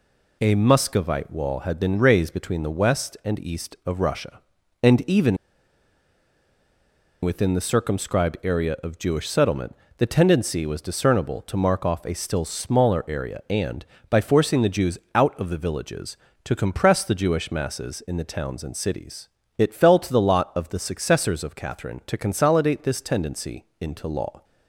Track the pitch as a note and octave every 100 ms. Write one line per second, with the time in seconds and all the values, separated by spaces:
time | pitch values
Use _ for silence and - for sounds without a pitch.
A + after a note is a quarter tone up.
0 | _ _ _ _ A2 G#2 A2 C3+ - G#2
1 | E2 C#2+ - D#2+ C#2 C2+ F2+ E2 F#2 G2
2 | C3 G#2 D#2 - - E2+ D#2 D#2+ G#2+ C#3
3 | - - G#2 G#2+ E2+ E2+ - - - F2+
4 | F2 - - - _ _ _ _ B2 B2
5 | - G3 C#3 F#2+ _ _ _ _ _ _
6 | _ _ _ _ _ _ _ _ _ _
7 | _ _ F2+ - F#2+ F#2 - A#2 - G2+
8 | - G2 E2+ - F#2 F2 E2 D2+ E2+ D#2+
9 | F2+ D#2 - - C3 C#2 A#1+ - _ _
10 | A#2+ - F#3 D#3 - F2 D#2 D2+ - -
11 | C3+ A#2 C2+ B1+ - G2 F#2+ F#2 F2 E2
12 | - F2 - F#2+ D#2+ - - B2 B2 F2
13 | - D2 B1 G1+ - G#2 D2 A#1 - _
14 | _ A2+ - C#3+ D3+ C#3 A2 F#2 F#2 E2+
15 | _ A2 C#3+ - F2+ E2+ F2 D2 - G1+
16 | G1+ - _ _ - A#2+ G2 - F#3+ F#3+
17 | - F#2+ F#2+ D#2+ - E2 C#2+ - B1 -
18 | - F2 D#2+ - C#2 B1+ D2 - G2+ E2+
19 | G1+ - - _ _ - G#2+ - E3 F3+
20 | - B2 G2 F2+ F2+ - E2+ F#2 - F#2
21 | - E3 - D#2+ D2+ - C#2+ B1+ B1+ A#1
22 | - - G#2 - D3 E3 D3+ C#3+ - B2+
23 | - A2+ D#2 C2 C2+ A#1 _ _ D#2+ D2
24 | E2 D2 G1+ - _ _